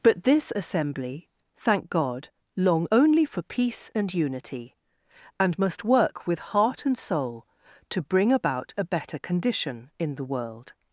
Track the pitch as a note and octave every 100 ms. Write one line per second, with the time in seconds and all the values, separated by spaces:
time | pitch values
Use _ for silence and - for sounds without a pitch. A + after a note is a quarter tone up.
0 | A#3 - B3 D4+ - G#3 - F3 D3 C#3
1 | B2+ C#3+ _ _ _ _ - A#3+ - F3
2 | C3+ B2 - _ _ - F#3 E3 E3 A#3
3 | D#4 D#4 D4+ - - - B3 - - A3
4 | G3+ F3+ D3 C3 - B2+ A#2+ _ _ _
5 | _ - - _ F#3+ E3+ F#3+ - G#3+ B3+
6 | F3+ - - E3+ - G#3 A3+ B3+ C#4 B3+
7 | - E3 B2+ A#2 _ _ _ - _ F#3
8 | D3+ F#3 G#3 C4 D#3+ B2+ - - F3+ E3
9 | - D3+ - F3 A#3+ A3+ D3 A#2+ B2 _
10 | D#3+ C3+ C3 C3+ A#2 A2+ - - _